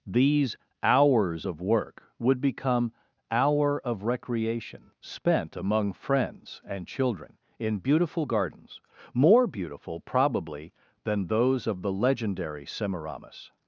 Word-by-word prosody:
These 135 +4 +3 0.2
hours 115 - +4
of 85 -1 -5
work 105 +3 -1 0.2
would 125 +2 +2
become 125 -4 0 0.4
hour 145 +4 +3
of 115 -6 -4
recreation 115 -1 -3
spent - - -1
among 105 -1 0
friends 135 +4 -2
and 95 -3 -7
children 125 - -3 0.2
in 110 -2 -1
beautiful 155 - +1
gardens, - - -3 0.3
more 205 - +7
beautiful 85 - -7
probably 85 - -1 0.3
than 105 -3 -1
those 125 +5 +2
of 100 -5 -2
the 100 - -1
legendary 100 - -1
Semiramis. 90 -4 -7
115 Hz, 115 wpm, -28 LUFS, 95-135 Hz, 0.4 s, more